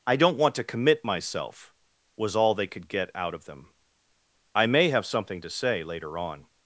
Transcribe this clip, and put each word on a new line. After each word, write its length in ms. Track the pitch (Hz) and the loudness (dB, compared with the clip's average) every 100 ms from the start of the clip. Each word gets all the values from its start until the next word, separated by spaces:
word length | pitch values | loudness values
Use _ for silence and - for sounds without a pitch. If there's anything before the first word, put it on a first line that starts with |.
| - | 2
"I 80 | |
don't 220 | 135 170 131 | 4 4 4
want 180 | 147 | 2
to 80 | - | 2
commit 420 | 117 117 135 151 | -6 0 2 2
myself," 680 | 110 90 - 90 62 - - _ _ _ _ - | 0 -4 -4 -6 -8 -12 -20 _ _ _ _ -6
was 180 | 107 | -2
all 180 | 110 110 | 4 4
they 120 | 104 98 | 2 -4
could 200 | 98 85 | -6 -6
get 220 | 98 92 | -4 -4
out 180 | 92 87 | -4 -6
of 120 | 85 | -6
them. 240 | - 71 67 _ _ _ _ _ _ _ _ | -14 -18 -18 _ _ _ _ _ _ _ _
"I 120 | 104 | 2
may 240 | 113 139 175 | 4 4 4
have 160 | 127 | 2
something 360 | - 117 101 92 | 0 -4 -4 -10
to 80 | 82 | -10
say 340 | - 127 101 | -4 -2 -2
later 340 | 80 85 78 82 | -4 -8 -8 -6
on." 300 | 87 71 71 _ | -8 -10 -18 _